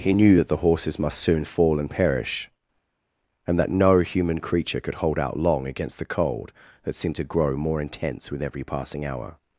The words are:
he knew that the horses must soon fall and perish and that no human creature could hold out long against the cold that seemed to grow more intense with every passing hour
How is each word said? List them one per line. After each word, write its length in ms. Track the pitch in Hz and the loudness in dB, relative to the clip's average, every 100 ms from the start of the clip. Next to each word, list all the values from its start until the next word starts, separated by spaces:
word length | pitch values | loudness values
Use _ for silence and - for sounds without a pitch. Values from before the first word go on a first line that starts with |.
he 120 | 95 | 2
knew 280 | 98 107 90 | 6 8 8
that 120 | 78 | 4
the 120 | 76 | 2
horses 380 | 82 82 80 - | 2 2 -2 -4
must 200 | 76 - | -2 0
soon 260 | - 80 | 2 2
fall 340 | 76 - 82 76 | 0 2 2 2
and 100 | 73 | -2
perish 640 | - 87 65 58 - - _ _ _ _ _ _ _ _ _ - | 0 0 0 -4 -8 -10 _ _ _ _ _ _ _ _ _ -2
and 100 | 87 | 0
that 120 | - | 2
no 320 | 95 95 92 | 4 6 6
human 380 | 85 92 85 82 | 4 0 0 -2
creature 420 | - 87 80 64 | -2 -2 -2 -6
could 140 | - | -6
hold 220 | - 80 78 | -4 -2 -2
out 220 | 67 - | -4 0
long 260 | 85 73 | 0 0
against 320 | 65 65 76 - | -2 -6 -8 -8
the 80 | |
cold 460 | - - 80 57 50 _ - _ | -6 -2 -2 -4 -10 _ -20 _
that 140 | 78 - | -10 -4
seemed 180 | 85 | -4
to 80 | 78 | -4
grow 320 | 71 82 73 | -2 0 0
more 260 | 67 78 78 | 0 -2 -2
intense 520 | 73 - 78 58 - | -4 -6 -6 -6 -8
with 100 | 71 | -6
every 220 | 69 69 | -6 -8
passing 400 | 65 71 65 73 | -8 -6 -6 -6
hour 320 | 71 64 52 - _ | -6 -6 -10 -16 _